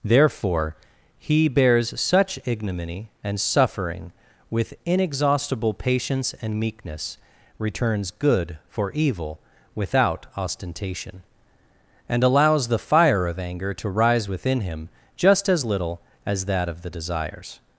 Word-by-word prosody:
Therefore 100 - +3 0.4
he 155 +1 +3
bears 120 -4 +3
such 190 +1 +3
ignominy 100 -4 -5
and 100 0 -3
suffering 105 - +1 0.4
with 115 0 -2
inexhaustible 145 - +1
patience 125 +4 -1
and 110 -2 -3
meekness, 105 -9 -5 0.4
returns 110 -2 -1
good 90 - 0
for 100 -3 -3
evil 95 - -2 0.4
without - - +1
ostentation, 95 +1 -6 0.9
and 120 +1 +1
allows 140 +1 +5
the 115 -2 +1
fire 150 - +4
of 85 +1 -5
anger 90 +2 -5
to 105 - -7
rise 115 +2 +3
within 120 +7 -1
him 80 -4 -7 0.3
just 200 +2 +5
as 175 -8 +3
little 90 -6 -3 0.2
as 95 -2 -1
that 95 -3 0
of 85 0 -7
the 90 - -8
desires. 85 -2 -6
110 Hz, 120 wpm, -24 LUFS, 90-135 Hz, 0.9 s, allows